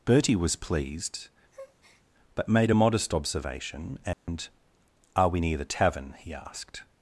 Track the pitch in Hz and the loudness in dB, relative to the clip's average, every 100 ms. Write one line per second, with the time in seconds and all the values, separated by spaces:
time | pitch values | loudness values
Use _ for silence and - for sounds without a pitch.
0 | - 131 143 101 85 - - 82 69 78 | 6 4 6 2 2 -2 -2 -2 -2 -8
1 | - - - _ _ - 539 _ _ _ | -10 -12 -16 _ _ -20 -20 _ _ _
2 | _ _ _ - - 110 113 107 113 113 | _ _ _ -8 2 4 6 6 6 4
3 | - 80 73 - 67 65 - 69 85 - | 0 -2 -2 -6 -6 -10 -12 -12 -12 -10
4 | - 92 - 82 - _ _ _ _ _ | -8 -8 -8 -10 -10 _ _ _ _ _
5 | _ - 92 87 82 76 71 - 92 71 | _ 0 2 2 0 -2 -4 2 2 2
6 | 69 - 87 71 - - - - - _ | -12 -16 -14 -12 -12 -16 -16 -18 -20 _